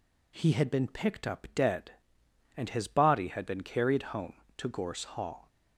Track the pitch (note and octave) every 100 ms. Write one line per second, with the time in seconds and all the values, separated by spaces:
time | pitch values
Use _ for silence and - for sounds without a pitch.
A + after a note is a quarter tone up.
0 | _ _ _ - E3 C#3 C3+ C3+ B2+ -
1 | G#3 - - F#2+ - - B2+ F2+ - -
2 | _ _ _ _ _ - B2 A#2+ G2 -
3 | D#3 C3+ F2+ - F#2 G2 - B2 B2 C3+
4 | - A2+ F2 - _ - B2+ A2+ F2+ E2
5 | - - F2+ - - _ _